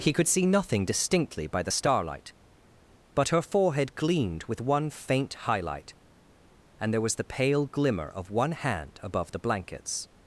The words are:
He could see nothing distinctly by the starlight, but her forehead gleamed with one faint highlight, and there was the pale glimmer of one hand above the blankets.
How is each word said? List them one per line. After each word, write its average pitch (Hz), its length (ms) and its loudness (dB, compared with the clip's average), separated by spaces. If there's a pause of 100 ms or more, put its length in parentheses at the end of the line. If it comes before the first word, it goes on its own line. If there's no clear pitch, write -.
He 156 120 4
could 165 140 4
see 185 200 4
nothing 185 360 4
distinctly - 600 0
by 90 160 -2
the 95 100 -2
starlight, 95 640 0 (800)
but 139 140 2
her 165 140 2
forehead 151 540 0
gleamed 135 500 0
with 113 160 -4
one 143 300 2
faint 135 440 -2
highlight, 85 580 -4 (880)
and 110 160 0
there 113 60 2
was 110 160 0
the - 80 -4
pale 143 420 0
glimmer 120 420 0
of 92 220 -10
one 120 220 0
hand 92 500 -4
above 92 300 -4
the 90 80 -6
blankets. - 680 -6 (180)